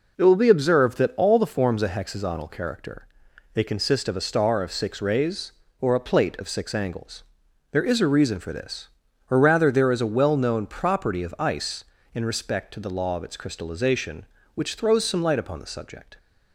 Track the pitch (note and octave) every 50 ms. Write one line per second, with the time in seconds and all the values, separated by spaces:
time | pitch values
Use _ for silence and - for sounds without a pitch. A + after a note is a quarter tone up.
0 | _ _ _ - F3 F#3 F#3 F#3 B3 A#3+ G#3 D3+ C3+ E3 F3 D3 C3 A#2 - -
1 | C3+ A#2+ - - F3 G3+ A3 A#3 A3 D#3 - C#3 B2+ B2 A2+ G#2+ G#2+ G2 F2+ A2
2 | F#2 - - G2+ G2+ F2+ E2+ D#2+ D2 - - - F2 D#2+ C#2 - - - - -
3 | - _ _ _ - _ _ - _ _ _ A2+ G#2+ - B2+ G#2 - - C#3 B2+
4 | - - F#2 G2+ - - - A#2+ G#2+ A2 A#2 G#2 F#2 F2 - - G#2+ F#2+ - -
5 | G2+ G2 G#2 B2 D3 E3 G3+ - - - _ _ _ _ _ _ - B2+ B2 B2
6 | - - - D#3 G#2+ E2+ - - G2+ - - G#2+ F#2 - - G#2+ G2+ F#2 D#2+ -
7 | - - - - - _ _ _ _ _ _ _ _ _ - D3 - B3+ B3 A3+
8 | G3+ C#3+ C#3 D3 D3 B2 G#2 F2 - - D2 - - - - - - _ _ _
9 | _ _ _ _ _ _ B2+ C3 C#3 D3+ D#3+ E3 E3 C#3+ A#2 C3+ C3+ C3 B2 A#2
10 | B2 G#2+ G#2+ B2 C#3 D3 D3+ C#3 B2+ A#2+ A#2 A2+ G#2 - - - - F3 G3 F#3+
11 | - A#2 F#2 F2+ F2 E2 - - D3+ D3+ F#2 C#2+ - - - - - _ _ _
12 | _ _ _ A#2+ A#2 A2+ A2 - - - A2 G2 - _ - A2+ G2+ G2+ F#2 F#2
13 | F#2 F#2 F2+ F2 E2 - - - - - - - E2+ E2 E2 E2+ B2 C3 C3 -
14 | - - D2+ D#2+ - _ _ _ _ _ _ - D3+ - - - A3+ G#3+ A3 A3+
15 | A3 - - F3+ E3 E3 D3+ A#2+ G2 - F2+ C#2+ - - - - - - - -
16 | - _ - _ _ _ _ _ _ _